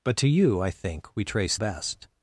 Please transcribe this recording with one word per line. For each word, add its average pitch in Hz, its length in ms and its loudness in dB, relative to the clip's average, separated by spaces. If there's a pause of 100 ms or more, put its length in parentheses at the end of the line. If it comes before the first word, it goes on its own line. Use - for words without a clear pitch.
But 123 140 0
to 135 100 2
you, 143 340 4
I 95 100 0
think, - 440 -8
we 107 80 -2
trace 98 360 -2
best. - 540 -8 (140)